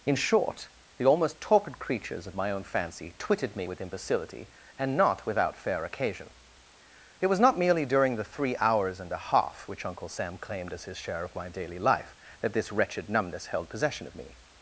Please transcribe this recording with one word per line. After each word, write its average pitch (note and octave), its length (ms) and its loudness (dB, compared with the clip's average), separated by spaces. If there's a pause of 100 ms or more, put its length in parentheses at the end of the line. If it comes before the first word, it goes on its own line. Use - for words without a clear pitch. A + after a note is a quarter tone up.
In C#3+ 100 4
short, - 540 2 (280)
the - 80 0
almost D3+ 340 6
torpid G3+ 380 4
creatures F#2+ 480 -6
of F#2 80 -10
my G2 180 0
own G2 120 -4
fancy E2+ 560 -4
twitted C#3 360 -2
me F#2 120 -4
with F2+ 160 -8
imbecility, F#2+ 680 -4 (300)
and C3+ 180 0
not A#2+ 300 2
without G2+ 300 0
fair F2 280 -2
occasion. G2 460 -6 (920)
It F#3+ 60 2
was F#3+ 120 4
not B3 180 6
merely F3 280 2
during C3 300 4
the G#2+ 80 -4
three C3 340 -2
hours G2+ 420 2
and F2 100 -10
a E2+ 220 -4
half - 340 2
which - 200 -10
Uncle F2+ 240 -8
Sam F#2 280 -6
claimed F2+ 360 -8
as - 100 -12
his F#2 140 -10
share E2+ 260 -6
of F2 100 -10
my F2+ 140 -8
daily F2 300 -8
life A2+ 360 2 (280)
that A2 100 0
this G#2+ 200 -2
wretched G2+ 360 0
numbness F#2 380 -2
held E2+ 240 -4
possession C3 360 -4
of - 120 -14
me. - 220 -14 (240)